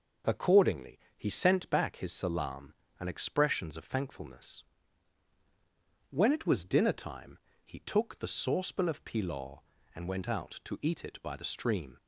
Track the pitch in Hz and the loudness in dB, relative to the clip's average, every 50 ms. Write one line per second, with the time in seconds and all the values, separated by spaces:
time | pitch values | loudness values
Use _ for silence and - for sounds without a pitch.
0 | _ _ _ _ - - 107 _ - - 185 202 170 110 85 71 64 64 62 _ | _ _ _ _ -2 -2 -2 _ 4 8 8 8 8 8 2 0 -6 -14 -16 _
1 | _ _ _ _ - 104 - - - 180 190 185 - _ - 208 165 104 - - | _ _ _ _ -2 0 0 4 4 4 4 4 2 _ 0 2 2 0 -4 -6
2 | - 85 - - - 90 85 82 76 69 67 71 71 69 - _ _ _ _ _ | -6 -4 -2 -2 -2 0 0 0 -2 -2 -4 -8 -12 -16 -20 _ _ _ _ _
3 | 90 90 82 - - - _ 147 147 143 - - 92 80 76 82 - - - 131 | -6 -6 -4 -4 -4 -2 _ 2 2 2 2 -4 -4 -6 -8 -10 -8 -4 -2 -2
4 | 139 135 - - 82 67 62 - - - - - - _ _ _ _ _ _ _ | -2 -4 -8 -12 -12 -12 -12 -16 -14 -14 -14 -14 -16 _ _ _ _ _ _ _
5 | _ _ _ _ _ _ _ _ _ _ _ _ _ _ _ _ _ _ _ _ | _ _ _ _ _ _ _ _ _ _ _ _ _ _ _ _ _ _ _ _
6 | _ _ 143 131 190 254 294 302 - 180 139 101 87 - - 151 220 220 - - | _ _ 2 4 4 4 4 2 2 2 2 2 2 2 4 4 4 4 0 -2
7 | - - 67 64 - - 71 - _ _ _ _ _ - - - _ - - 208 | -6 -8 -8 -8 -12 -16 -18 -20 _ _ _ _ _ -14 -14 -10 _ 0 0 0
8 | 226 _ - _ - - - - - 131 143 185 180 - - - 180 175 147 - | 0 _ -8 _ -6 -4 -2 -2 0 0 0 0 -2 -4 -2 0 0 0 -2 -4
9 | _ - - 113 95 87 76 69 67 67 69 71 _ _ _ _ _ _ _ 87 | _ -4 -2 -2 0 0 -4 -4 -6 -10 -12 -18 _ _ _ _ _ _ _ -8
10 | 87 87 95 95 - 127 113 92 - - - - _ - 107 - - 156 170 - | -4 -2 -2 -2 -2 -2 -4 -4 -4 -8 -14 -16 _ -8 -8 -2 -2 -2 -2 -2
11 | - - - - - 76 71 71 - - - - - 123 110 92 73 65 62 - | -6 -10 -12 -8 -8 -8 -6 -6 -6 -8 -8 -2 -2 0 0 0 -4 -8 -14 -20
12 | _ | _